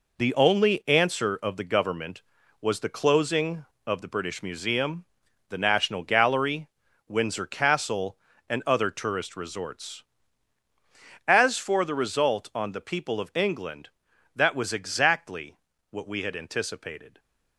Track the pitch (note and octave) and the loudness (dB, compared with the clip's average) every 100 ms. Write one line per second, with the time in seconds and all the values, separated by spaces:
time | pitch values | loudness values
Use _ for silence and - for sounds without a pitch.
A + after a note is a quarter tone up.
0 | _ - B2 C3+ C#3+ G3+ G#3+ G3 - D3+ | _ -2 0 6 6 8 4 2 4 4
1 | F3 - A2 G2 G#2 G2 F2+ G#2 F#2+ E2+ | 4 0 -2 0 -4 -4 0 2 2 -4
2 | D#2+ F2+ _ _ _ _ G#2+ G#2 A2+ - | -8 -12 _ _ _ _ -2 -2 -4 0
3 | C#3+ D3+ D3 D#3+ D#3+ E3 C#3+ _ - G2 | 4 4 2 -2 -2 -6 -12 _ -4 -4
4 | G2 G#2+ F2+ - F#2+ F2 G2+ A#2+ C#3+ E3+ | -2 -4 -4 -6 -10 -6 -2 -2 -2 -6
5 | - _ _ _ _ F#2+ G#2 G#2 - F#2+ | -14 _ _ _ _ -2 2 2 0 -4
6 | E2 A2 A#2+ C3 C#3 D3+ D#3 _ _ _ | 0 4 4 2 -2 -4 -12 _ _ _
7 | _ G#2+ A2+ G2+ F#2 - C#3+ D3 - G#2 | _ -2 -2 -4 -8 0 2 2 0 -4
8 | F#2+ - _ _ _ A#2+ C#3+ B2+ G#2 - | -4 -8 _ _ _ -4 0 2 2 -2
9 | A2 G2 - - E2+ G2 E2 - - - | -4 -4 -6 -10 -10 -8 -8 -10 -14 -16
10 | _ _ _ _ _ _ _ _ _ _ | _ _ _ _ _ _ _ _ _ _
11 | - - - G3 B3+ A#3+ - G3 E3+ C#3+ | -20 -8 4 6 6 0 0 0 0 -2
12 | A#2 C#3+ D3 G#2+ - A#2+ G#2 F#2+ - F3 | -2 2 2 0 -4 -6 -6 -6 -6 -8
13 | - A2 F#2 E3 G3+ C#3+ F2+ D2 - _ | -4 -6 -4 -2 -2 -2 -10 -12 -18 _
14 | _ _ _ - D3+ C3+ G#2+ G#2+ F#2 - | _ _ _ 0 0 0 -4 -4 -6 0
15 | D3 E3 - F2+ D2 _ _ _ _ G2+ | 2 2 -6 -12 -12 _ _ _ _ -14
16 | G2 G#2 G2 F2 E2 A#2+ G#2+ F#2+ - D2+ | -8 -6 -6 -8 -6 -6 -6 -8 -12 -14
17 | - _ _ _ _ | -18 _ _ _ _